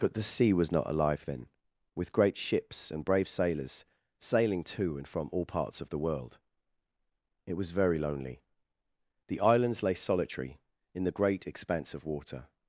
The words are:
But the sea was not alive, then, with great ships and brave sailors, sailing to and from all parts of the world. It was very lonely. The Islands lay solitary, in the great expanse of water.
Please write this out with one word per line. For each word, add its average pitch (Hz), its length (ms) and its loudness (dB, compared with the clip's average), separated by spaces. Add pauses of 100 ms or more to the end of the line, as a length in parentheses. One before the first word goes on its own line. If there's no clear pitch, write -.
But 110 140 0
the 107 80 -2
sea 113 280 4
was 87 200 4
not 85 180 0
alive, 76 360 0
then, 64 200 -8 (480)
with - 180 -4
great 101 240 4
ships - 540 -2
and 78 160 -6
brave 95 240 2
sailors, 80 560 -2 (320)
sailing 110 460 2
to 82 340 -2
and 69 100 -10
from 76 240 -6
all 87 140 -2
parts 73 340 -4
of - 120 -8
the 76 80 -4
world. 73 400 -4 (1040)
It 95 80 -6
was 87 160 -4
very 87 300 2
lonely. 69 420 -4 (840)
The - 120 -6
Islands 120 440 4
lay 95 100 2
solitary, 73 640 -2 (380)
in 92 80 -2
the 90 140 0
great 98 300 2
expanse - 480 -4
of 73 120 -10
water. 73 440 -8 (180)